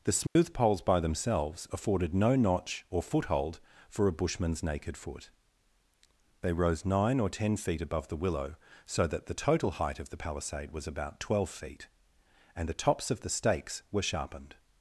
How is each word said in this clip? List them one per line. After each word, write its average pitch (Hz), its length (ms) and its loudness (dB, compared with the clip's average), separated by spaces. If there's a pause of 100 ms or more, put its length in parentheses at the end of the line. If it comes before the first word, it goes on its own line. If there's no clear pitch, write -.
The - 80 2
smooth - 400 4
poles 107 300 4
by 92 180 6
themselves 80 720 0
afforded 90 400 0
no 104 240 4
notch 98 540 2
or 87 140 0
foothold 82 560 0 (280)
for 104 200 2
a 92 60 2
Bushman's 82 500 -2
naked 76 340 -4
foot. - 340 -14 (1080)
They 90 140 0
rose 85 320 2
nine 101 340 2
or 101 100 2
ten 107 280 0
feet 85 240 -2
above 80 260 -4
the - 80 -6
willow, 76 400 -2 (300)
so - 220 0
that - 180 -4
the - 80 -8
total 143 380 2
height 73 280 -4
of 73 100 -12
the - 80 -14
palisade 73 540 -8
was 73 160 -8
about 76 340 -8
twelve 104 300 0
feet, - 380 -14 (680)
and 82 140 -4
the - 80 -4
tops - 360 0
of 110 100 -2
the 113 100 -8
stakes - 600 -2
were 101 120 0
sharpened. 71 540 -6 (240)